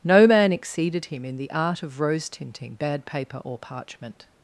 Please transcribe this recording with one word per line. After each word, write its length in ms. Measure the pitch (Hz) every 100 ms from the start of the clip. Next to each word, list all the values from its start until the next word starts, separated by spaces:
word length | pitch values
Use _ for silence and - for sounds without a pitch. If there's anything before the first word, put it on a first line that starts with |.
No 220 | 170 190
man 260 | 226 220 202
exceeded 540 | 175 - - 170 170
him 180 | - 139
in 140 | 127 131
the 140 | 139
art 320 | 160 165 175
of 180 | 156 135
rose 300 | 151 156 -
tinting 440 | - 123 110 120
bad 320 | 117 147 147 -
paper 320 | 147 135 127
or 200 | - 123
parchment. 720 | - 127 123 - 117 - - _